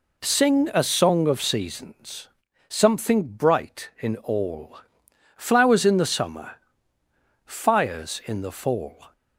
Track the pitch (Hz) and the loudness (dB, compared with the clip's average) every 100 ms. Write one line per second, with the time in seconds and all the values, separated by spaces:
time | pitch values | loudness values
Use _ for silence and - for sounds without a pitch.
0 | _ _ - - 285 277 311 180 147 - | _ _ -6 2 2 4 2 0 0 2
1 | 180 175 156 131 - 117 90 - - - | 4 4 2 0 -2 -4 -4 -10 -18 -20
2 | - - - _ _ _ _ - 214 214 | -18 -18 -18 _ _ _ _ 2 2 2
3 | - 226 143 104 151 165 78 - - _ | 2 0 0 0 2 2 -2 -18 -18 _
4 | 113 110 - 107 95 80 76 - _ _ | -6 -6 -4 -2 -2 -6 -14 -20 _ _
5 | _ _ _ _ - 240 254 214 202 190 | _ _ _ _ 0 4 6 4 4 2
6 | 156 - 90 78 - - _ _ _ _ | 0 -2 -6 -8 -16 -20 _ _ _ _
7 | _ _ _ _ _ - - 220 131 82 | _ _ _ _ _ -2 2 2 0 -6
8 | 80 - - 104 95 - 139 120 73 - | -10 -12 -8 -6 -6 -6 -4 -4 -6 -16
9 | - _ _ | -20 _ _